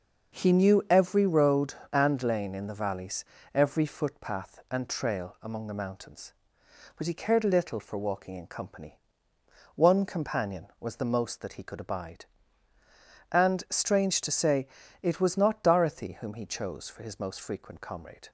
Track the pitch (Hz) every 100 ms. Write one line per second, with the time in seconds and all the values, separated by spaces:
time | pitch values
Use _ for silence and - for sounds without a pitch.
0 | _ _ _ - 185 180 196 208 - 185
1 | 180 202 196 160 147 143 143 - - 143
2 | 143 139 123 110 101 98 101 104 104 92
3 | 92 - - - - 135 143 - 151 -
4 | 147 - - 98 92 - _ 127 123 -
5 | 123 98 90 - 113 110 110 104 98 95
6 | - - - _ _ _ _ - - _
7 | 160 160 - 226 214 180 170 110 - 104
8 | 101 98 - 92 85 - 98 - 78 _
9 | _ _ _ _ _ _ - - 165 196
10 | 196 175 147 139 104 92 - _ 113 -
11 | 123 120 117 - 104 - - 95 95 95
12 | 82 82 - _ _ _ _ _ _ _
13 | _ - _ 175 185 185 - - - 202
14 | 196 - - - 160 139 135 - - _
15 | 175 - 185 196 202 214 175 175 165 -
16 | 95 85 107 107 104 - 101 73 - -
17 | 110 - 95 - - 101 - 90 - 90
18 | 82 - -